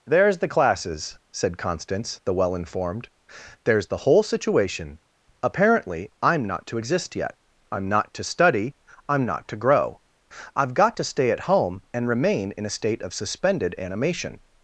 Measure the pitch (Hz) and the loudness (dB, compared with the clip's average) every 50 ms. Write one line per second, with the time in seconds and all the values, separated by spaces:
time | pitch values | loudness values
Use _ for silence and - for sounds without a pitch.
0 | _ 113 147 180 196 208 190 170 196 151 - 165 143 120 101 95 - 95 80 78 | _ 4 4 6 6 4 4 2 -2 0 2 4 4 4 4 2 -2 -6 -6 -6
1 | - - - - _ _ - - - 95 85 - - 95 85 80 - - 95 98 | -8 -12 -12 -16 _ _ -6 -2 -2 -2 -2 -4 -4 -4 -4 -6 -6 -6 -6 -4
2 | - - - - _ 101 92 90 92 90 92 87 87 - - 95 90 87 92 117 | -4 -8 -10 -6 _ -2 0 2 2 0 0 -4 -6 -6 -4 -4 -4 -4 -4 -6
3 | - _ _ _ _ _ - - - - - _ _ 120 113 107 95 _ - - | -10 _ _ _ _ _ -20 -20 -20 -20 -20 _ _ 2 2 2 2 _ -6 0
4 | - 131 151 202 214 - 233 214 - 220 196 127 101 90 - - 85 73 73 - | 4 6 6 6 4 2 -4 -2 -2 2 2 2 2 2 -2 -8 -10 -12 -14 -18
5 | _ _ _ _ _ _ _ _ - 120 - - 196 220 233 214 - 92 87 80 | _ _ _ _ _ _ _ _ -4 -4 0 2 4 4 4 2 0 -4 -6 -6
6 | 190 - _ _ - 143 170 160 117 98 92 - - - - 117 110 117 170 180 | -6 -10 _ _ 0 2 2 2 -2 -4 -6 -6 -8 -6 -8 -6 -2 -2 -2 -2
7 | - - - 92 73 58 - _ _ _ _ _ _ _ - 98 98 95 104 104 | -4 -6 -6 -6 -6 -6 -6 _ _ _ _ _ _ _ -8 -6 -2 2 2 0
8 | - _ - - 98 - - - 170 180 139 104 104 135 - _ _ _ - - | 0 _ -8 -10 -10 -10 2 4 4 4 4 2 -2 -4 -8 _ _ _ -20 -18
9 | _ - 143 143 127 104 80 - - - 120 107 110 123 143 117 67 - - _ | _ -2 0 0 0 0 -2 -6 -6 -10 -10 -2 4 4 4 4 4 0 -6 _
10 | _ _ _ _ _ _ - - - - _ - 139 127 127 - 196 226 - - | _ _ _ _ _ _ -20 -20 -20 -8 _ -2 -2 0 4 4 2 4 2 -4
11 | 151 - - - 135 120 101 - - - 190 190 123 90 90 95 _ _ - 120 | -8 -4 0 0 2 2 2 0 0 0 2 2 2 -2 -4 -10 _ _ -6 -4
12 | 120 120 117 117 147 202 208 127 98 98 - - 104 104 - - - 110 113 - | 0 0 0 2 2 0 0 0 -2 -4 -6 -6 -6 -6 -6 -4 -2 -2 -2 -2
13 | - 92 - - 107 - - - - 185 196 147 95 87 87 - 92 90 95 104 | -6 -10 -8 -8 -8 -8 -6 -2 0 0 0 0 -2 -4 -4 -6 -8 -8 -4 -2
14 | 127 170 175 - - 76 58 - _ _ _ _ | -2 -2 -2 -4 -8 -10 -12 -14 _ _ _ _